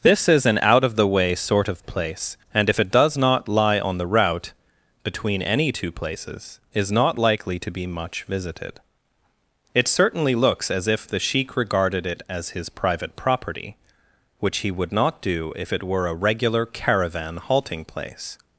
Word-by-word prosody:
This 200 - +6
is 150 -7 +6
an 110 -2 +5
out 125 +2 +7
of 125 -4 +1
the 110 -1 +5
way 95 -2 +2
sort 100 +3 +1
of 95 -1 -7
place, 80 -5 -5 0.2
and - - +5
if - - +2
it 95 - +1
does 150 -1 +5
not 130 -4 +2
lie 105 0 +4
on 95 -2 -2
the 90 0 -3
route 85 -5 +1 0.5
between 100 -4 -3
any 140 +6 +1
two 85 -3 -5
places, - - -9
is 100 -1 0
not 120 +3 +3
likely 105 -6 +1
to - - -7
be 90 0 -7
much 85 -1 -7
visited. 95 -4 -8 0.9
It 125 0 +4
certainly 165 - +3
looks 130 +3 +2
as 95 +2 -2
if 110 0 +1
the 95 - -3
sheik 135 -1 0
regarded 95 -5 0
it 85 -1 -5
as - - -7
his - - -7
private - - -3
property, 130 -1 -3 0.6
which - - -1
he 100 - -2
would 90 -2 -5
not - - +1
do 80 -4 -3
if - - -6
it - - -2
were 95 -1 -1
a 85 - -4
regular 115 +4 +1
caravan 85 -7 -1
halting 90 -5 -2
place. - - -10
100 Hz, 180 wpm, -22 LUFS, 90-120 Hz, 0.9 s, out